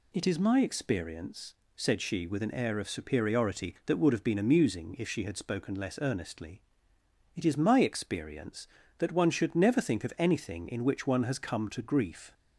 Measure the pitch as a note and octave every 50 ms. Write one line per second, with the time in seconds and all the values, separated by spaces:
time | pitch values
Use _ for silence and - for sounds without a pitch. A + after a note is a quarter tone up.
0 | _ _ - F#3+ - F#3 E3+ D3+ G3 A3 A#3+ C4+ B3 - - - - - A2+ F#2
1 | E2 E2 D#2+ E2 E2+ - - - - - _ _ _ _ _ - - - A2+ G2
2 | - - A2 F#2 F2 E2+ G2+ G2+ A2 A2 - B2+ B2 A2+ G#2+ G#2+ G2 - - -
3 | - - C3+ B2 A2 G#2+ A2 A#2+ A#2 G2+ F#2 - F#2+ F2+ - - _ - D#3 F3
4 | E3 D3 A#2+ G2+ - B2 G#2+ G2+ G2+ A2+ D3 F3 D#3 A#2 F#2 F2 D#2+ F2+ - -
5 | A2 - - A#2 F#2+ G2+ G2 - - - G#2+ G2 - - G2+ G2 G2 F#2 - -
6 | D3 C#3 A#2 F#2 E2 - - - E2+ D#2 F2+ - _ _ _ _ _ _ _ _
7 | _ _ _ _ _ _ _ E3 D#3+ E3 C3+ C#3+ D#3 G#3 B3+ C4+ F#3 A2+ - -
8 | - _ G#2 E2+ D2+ D#2 D2+ D2+ C#2 - - - - _ _ - _ _ _ _
9 | E3+ E3+ E3 F3+ F3 E3 - - E3+ D#3+ - E3 F3+ A3+ B3 C4 - - A#2 G#2
10 | - A#2+ - - E3+ F3+ E3+ - - - E2+ E2+ E2+ - B2 A#2 A#2+ C3+ B2+ -
11 | - C3+ B2+ B2 A#2 A#2 C3+ - - - B2 A2 A2 G2 - - G#2+ - D3 C#3+
12 | A2 E2+ D#2 - - - _ _ _ _ _